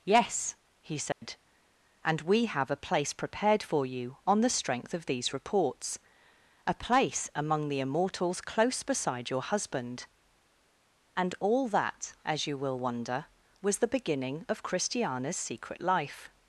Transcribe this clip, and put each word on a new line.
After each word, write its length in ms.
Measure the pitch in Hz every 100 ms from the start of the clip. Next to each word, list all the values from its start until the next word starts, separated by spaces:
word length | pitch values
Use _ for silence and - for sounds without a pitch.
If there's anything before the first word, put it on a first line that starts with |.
Yes, 520 | - 226 - - - - _ _
he 160 | - 151
said, 380 | - - - - _ _ _ _ _ _
and 180 | - 160
we 240 | 151 220
have 260 | 226 151 135
a 60 | 170
place 360 | - 170 143
prepared 500 | - 147 - 208 214
for 240 | - 156 131
you 320 | 127 123 135 -
on 140 | 208
the 100 | 247
strength 440 | - - 123 -
of 120 | 175 160
these 280 | 127 -
reports, 680 | 139 - 202 143 - - - _ _ _ _ _ _ -
a 80 |
place 560 | 175 - 254 170 - - 147
among 320 | 151 156 147
the 120 | 139
immortals 600 | 135 147 185 - 175 180
close 440 | - - 233 -
beside 460 | - 262 - 123 123
your 120 | 131
husband. 640 | - 208 - 139 120 123 - _ _ _ _ _ _ _ _ _ _ -
And 200 | 180 -
all 280 | 196 247 254
that, 480 | 196 117 - - -
as 240 | - 151 -
you 80 | 139
will 240 | 135 127
wonder, 460 | 123 120 117 127 - _ _ _
was 180 | 196 196
the 80 | 226
beginning 580 | 262 175 143 131 147 -
of 140 | -
Christiana's 760 | - 180 - 247 196 127 135 180
secret 460 | - 120 - -
life. 480 | 175 185 143 - - _